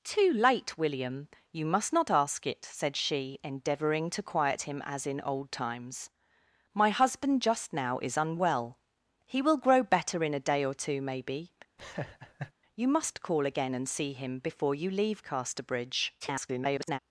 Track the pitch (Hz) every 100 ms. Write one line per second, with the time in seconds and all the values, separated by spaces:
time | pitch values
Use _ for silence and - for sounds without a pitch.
0 | - - 381 240 240 240 - - 156 139
1 | 127 135 147 - _ 160 156 190 - 330
2 | 320 160 143 - 143 - - - 151 139
3 | - 147 135 139 147 135 151 143 156 156
4 | 165 185 - 170 143 - - 143 - 139
5 | 143 139 - 135 139 - 123 120 123 -
6 | - _ _ _ _ _ _ 202 214 196
7 | 254 - 277 269 220 226 - 160 123 127
8 | 127 131 156 165 180 135 117 - _ _
9 | _ _ _ 262 277 302 247 262 226 180
10 | - 175 160 143 135 143 139 135 - 143
11 | 135 131 127 139 170 _ - - - -
12 | 139 - - _ - _ _ - 254 311
13 | - - - 160 139 143 131 127 135 -
14 | 143 131 131 127 165 - 143 143 185 190
15 | 214 208 - 139 123 - 123 123 123 -
16 | - _ - 135 - 127 135 139 - 135
17 | _